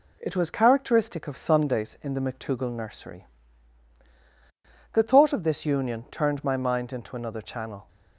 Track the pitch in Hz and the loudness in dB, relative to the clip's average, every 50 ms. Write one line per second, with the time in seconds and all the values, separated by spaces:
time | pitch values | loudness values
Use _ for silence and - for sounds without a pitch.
0 | _ _ _ _ - 180 - 185 175 156 - - 220 240 269 269 - - 240 226 | _ _ _ _ -8 -4 -2 -2 -2 -2 0 4 6 6 6 6 2 2 2 2
1 | 214 - - 156 - 151 131 - - - 160 151 151 139 127 113 107 - - _ | 2 2 -8 -8 -8 -8 -6 -4 2 4 4 4 4 2 2 0 0 -4 -10 _
2 | - 139 135 135 131 131 - _ - - 135 120 131 123 120 117 113 107 - - | -6 -4 -4 -2 -2 -4 -4 _ -4 -4 -2 -2 -2 -4 -4 -6 -8 -8 -8 -12
3 | - 98 92 90 - _ _ _ _ _ _ _ _ _ _ _ _ _ _ _ | -12 -12 -14 -16 -18 _ _ _ _ _ _ _ _ _ _ _ _ _ _ _
4 | _ _ _ _ _ _ _ _ _ _ _ _ _ _ - - - _ - 220 | _ _ _ _ _ _ _ _ _ _ _ _ _ _ -20 -20 -20 _ 0 0
5 | 220 - 262 269 302 285 302 220 156 160 151 - - 156 143 139 131 123 117 113 | 2 6 8 6 8 6 2 0 0 0 -2 0 0 0 0 0 0 -2 -4 -6
6 | 113 - - - 156 147 147 139 - 139 131 131 127 127 123 123 123 120 131 123 | -8 -12 -4 -2 0 0 0 -2 -2 -2 -2 0 0 0 -2 -2 -2 -6 -8 -10
7 | 113 - - 120 117 117 107 113 104 - - 120 110 113 107 98 - _ _ _ | -10 -10 -10 -8 -8 -6 -8 -8 -10 -8 -10 -8 -8 -8 -10 -14 -16 _ _ _
8 | _ _ _ | _ _ _